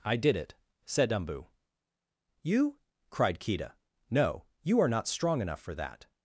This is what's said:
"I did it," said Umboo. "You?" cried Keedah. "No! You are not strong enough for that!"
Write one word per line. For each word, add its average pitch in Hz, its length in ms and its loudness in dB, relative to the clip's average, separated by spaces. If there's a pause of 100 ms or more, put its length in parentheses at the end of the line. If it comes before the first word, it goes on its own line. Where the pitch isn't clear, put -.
"I 110 120 0
did 120 200 2
it," 80 200 -6 (300)
said 123 260 0
Umboo. 80 360 -4 (960)
"You?" 262 360 0 (300)
cried 98 300 0
Keedah. 85 360 -4 (340)
"No! 113 360 0 (160)
You 220 180 2
are 151 100 4
not 113 180 0
strong 165 340 -2
enough 82 200 -4
for 85 140 -10
that!" 67 300 -8 (180)